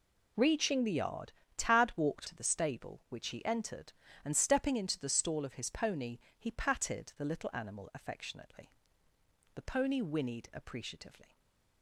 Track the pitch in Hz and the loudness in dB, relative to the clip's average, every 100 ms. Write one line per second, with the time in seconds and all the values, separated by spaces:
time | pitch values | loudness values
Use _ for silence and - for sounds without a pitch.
0 | _ _ _ - 277 254 - 269 226 156 | _ _ _ 4 6 6 2 2 2 2
1 | 90 92 - - _ - - 226 240 - | 0 -4 -10 -16 _ -4 4 6 6 4
2 | 147 - - - - - 160 120 95 107 | 2 2 -10 -6 -4 0 0 -2 -10 -14
3 | _ 117 - 117 - 226 - - - _ | _ -8 -6 -4 -2 -2 -2 -8 -12 _
4 | - - 143 151 - 185 294 247 190 - | -20 -12 0 2 6 4 4 0 -2 -4
5 | 139 - 170 156 135 - 117 - 226 165 | 0 0 2 -2 -2 -4 -8 -2 0 0
6 | 120 120 - _ 233 - - 269 - 107 | -4 -6 -14 _ -6 -2 0 0 0 -4
7 | - - 147 165 - 120 104 101 95 - | -6 -6 -4 -2 -4 -6 -6 -10 -12 -10
8 | - - - - - - - _ _ _ | -10 -8 -10 -12 -16 -18 -20 _ _ _
9 | _ _ _ _ _ - - 262 269 269 | _ _ _ _ _ -12 -4 -2 0 0
10 | 175 151 127 117 - 139 - 123 - 165 | 0 0 -2 -4 -10 -14 -8 -8 -8 -12
11 | - - - _ _ _ _ _ | -16 -18 -20 _ _ _ _ _